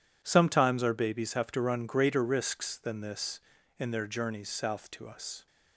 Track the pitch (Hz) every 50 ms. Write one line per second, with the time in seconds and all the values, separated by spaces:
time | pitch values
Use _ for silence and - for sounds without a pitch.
0 | _ _ _ _ _ - - 175 170 170 - 156 131 127 127 123 123 117 113 113
1 | 117 110 110 117 113 - - 123 113 - - 135 120 123 123 120 120 113 - 131
2 | 135 139 135 139 120 117 135 131 - - - - - - - - _ 120 110 107
3 | 104 104 101 - - - - - _ _ _ _ _ _ _ _ 135 120 117 110
4 | 107 104 107 117 117 113 110 104 101 - - - - 110 107 101 - - - -
5 | 120 110 113 - - - - - - _ _ _ _ _ _